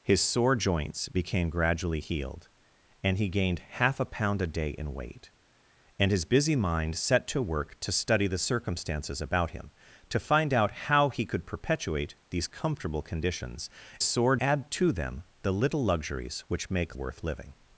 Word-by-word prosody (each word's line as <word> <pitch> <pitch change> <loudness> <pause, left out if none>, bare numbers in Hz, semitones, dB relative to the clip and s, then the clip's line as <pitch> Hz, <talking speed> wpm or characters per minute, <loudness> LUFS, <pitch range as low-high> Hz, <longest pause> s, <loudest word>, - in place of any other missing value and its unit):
His 100 -2 +5
sore 125 +2 +5
joints 85 -9 -1
became 90 -1 -1
gradually 85 -1 +1
healed, 75 -2 -6 0.5
and 95 -1 +2
he 105 -2 0
gained 95 -3 +1
half 125 - +1
a 130 - +1
pound 100 -4 -1
a 90 - +1
day 80 -1 -3
in 75 0 -7
weight, 60 -2 -12 0.7
and 100 - +5
his 95 -5 +2
busy 145 - +4
mind 80 - 0
set - - +3
to - - 0
work 75 -3 -4
to - - -3
study 110 -3 +4
the 95 -1 -1
circumstances 85 - -2
about - - 0
him, - - -13 0.4
to - - +1
find 150 -1 +3
out 105 -5 +4
how 145 -1 +4
he 120 -2 -3
could - - -4
perpetuate 75 -2 -3 0.2
these 85 -1 -1
comfortable 110 - -4
conditions, 80 -7 -4 0.3
sore 125 +2 +5
add 140 +1 +1
to 180 -3 +3
them 70 - -6 0.2
the 95 - +1
little 140 - +1
luxuries 75 - -2
which - - -4
make 85 -7 -2
worth 65 0 -9
living. - - -6
90 Hz, 170 wpm, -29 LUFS, 80-120 Hz, 0.7 s, His